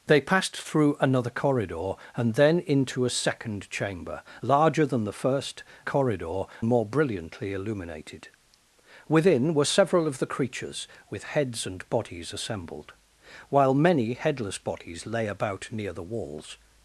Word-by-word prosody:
They 150 -3 +7
passed 190 +7 +1
through 150 -3 +2
another 130 -4 +2
corridor 115 - -1 0.2
and 120 -2 0
then 150 +7 +6
into 135 -5 +1
a - - +1
second 110 -4 -3
chamber, 95 -4 -6 0.2
larger 155 +4 +4
than 125 -5 -1
the 100 - -5
first 135 0 -2 0.2
corridor 115 -8 -1 0.2
more 120 -1 +3
brilliantly 100 - -2
illuminated. 95 -6 -9 0.8
Within 160 -1 +5
were 145 0 +4
several 175 +2 +4
of 135 -4 -3
the - - -1
creatures - - -5 0.2
with - - -9
heads 125 -7 -2
and 90 -1 -10
bodies 85 -2 -4
assembled, - - -8 0.6
while 135 -1 +5
many 140 -6 +4
headless 125 - -3
bodies 85 -1 -9
lay 110 0 -2
about 100 +3 -5
near 105 -3 -6
the 95 - -11
walls. 80 -7 -9
125 Hz, 140 wpm, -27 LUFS, 100-145 Hz, 0.8 s, They